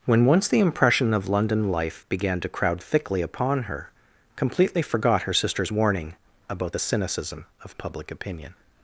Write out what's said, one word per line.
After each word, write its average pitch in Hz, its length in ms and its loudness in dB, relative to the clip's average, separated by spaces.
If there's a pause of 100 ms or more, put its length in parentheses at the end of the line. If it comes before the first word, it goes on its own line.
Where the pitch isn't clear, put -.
When 120 200 6
once 160 220 4
the 240 120 4
impression 135 540 2
of 98 160 0
London 107 400 2
life 82 400 -4
began 92 300 -2
to 90 100 -6
crowd 87 320 -2
thickly 98 400 -2
upon 131 420 -2
her, 80 280 -10 (440)
completely 175 460 0
forgot 113 420 2
her 95 100 -4
sister's - 380 0
warning 101 460 0 (340)
about 92 260 -6
the - 60 -4
cynicism - 720 -4 (160)
of - 140 -18
public 80 340 -10
opinion. 82 440 -10 (280)